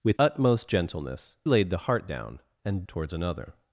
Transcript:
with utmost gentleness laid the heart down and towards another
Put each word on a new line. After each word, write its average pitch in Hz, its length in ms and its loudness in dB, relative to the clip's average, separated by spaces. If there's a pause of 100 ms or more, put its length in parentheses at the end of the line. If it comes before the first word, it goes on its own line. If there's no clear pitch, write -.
with 107 140 2
utmost 131 500 2
gentleness 78 680 -4 (100)
laid 104 240 4
the 87 180 -2
heart 120 180 0
down 58 360 -8 (240)
and 98 220 -2
towards 80 240 -6
another 85 420 -6 (180)